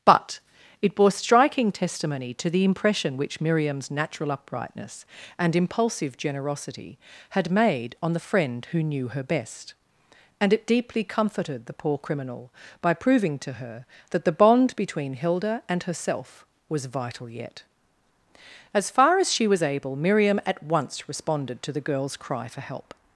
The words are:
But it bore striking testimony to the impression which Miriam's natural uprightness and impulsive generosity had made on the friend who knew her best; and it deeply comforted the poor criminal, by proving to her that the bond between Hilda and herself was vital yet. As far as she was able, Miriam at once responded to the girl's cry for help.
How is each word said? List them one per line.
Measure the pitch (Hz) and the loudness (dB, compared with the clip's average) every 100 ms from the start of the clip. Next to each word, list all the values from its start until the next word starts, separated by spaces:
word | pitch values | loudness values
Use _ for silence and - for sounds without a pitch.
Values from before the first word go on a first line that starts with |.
But | - 120 - - _ _ - _ | 8 6 4 -16 _ _ -20 _
it | 202 | -2
bore | - 202 | 4 4
striking | - - 233 285 269 220 | 4 4 6 6 2 0
testimony | - 175 - 156 143 123 | 0 -6 -4 -4 -4 -8
to | 123 175 | -6 -2
the | 180 | 2
impression | 190 185 214 208 156 131 | 2 2 0 0 -4 -4
which | 143 - | -6 -2
Miriam's | 160 160 147 139 - | 0 0 0 -4 -6
natural | 143 156 - 147 | -6 -6 -4 -6
uprightness | 139 - 123 - - - - - - - - | -6 -8 -10 -10 -12 -14 -16 -20 -20 -18 -2
and | 170 | 0
impulsive | 165 180 - 226 - 147 123 | 2 0 0 -2 -2 -8 -6
generosity | 151 139 143 143 - - 85 - - - - | -6 -4 -6 -6 -10 -14 -16 -18 -20 -20 -4
had | 196 170 | -4 2
made | 196 226 135 120 - | 4 4 2 -6 -6
on | 165 | -2
the | 170 | -2
friend | - 208 143 120 - | 0 0 0 -4 -4
who | 170 | -2
knew | 156 143 123 | -2 -2 -4
her | 139 | -6
best; | 131 160 110 - - - _ _ _ - _ _ | -2 -4 -4 -16 -20 -20 _ _ _ -20 _ _
and | 202 | 2
it | 220 | 2
deeply | - 240 240 220 | 2 0 2 -4
comforted | 214 - 214 - 170 127 120 | -2 -2 -2 -2 -6 -8 -10
the | |
poor | - 156 143 | -6 -2 -2
criminal, | - 147 131 120 123 - - - | -2 -6 -6 -12 -16 -20 -20 -2
by | 175 | 0
proving | 165 254 262 190 143 | 2 4 4 2 -4
to | - | -8
her | 113 123 113 - - _ | -10 -12 -12 -16 -20 _
that | 180 | 0
the | 175 | 0
bond | 156 208 247 254 | 6 8 8 4
between | - 196 - 139 | 0 -4 -4 -6
Hilda | 131 170 180 208 226 - | -2 0 0 -2 -4 -4
and | 180 | -4
herself | 180 160 - 127 - - _ _ _ | -4 -6 -4 -6 -8 -20 _ _ _
was | 156 127 | -6 -4
vital | 135 120 - 120 | -6 -6 -10 -14
yet. | 117 117 - _ _ _ _ _ _ _ _ - - - | -12 -12 -16 _ _ _ _ _ _ _ _ -20 -20 -2
As | 208 190 | -2 0
far | - 277 370 | 4 6 6
as | 349 | 2
she | - | 2
was | 220 196 | 2 2
able, | 151 139 135 | 2 -2 -4
Miriam | 135 170 214 202 202 - | -2 2 4 4 2 -2
at | - | -6
once | 151 160 123 - - | 0 -2 -2 -10 -10
responded | 143 - 151 127 120 | -8 -4 -2 -4 -8
to | - | -8
the | 143 | -6
girl's | 135 139 139 - | -2 -2 -4 -8
cry | - 127 117 | -8 -6 -6
for | - | -14
help. | - 131 _ - _ | -12 -12 _ -20 _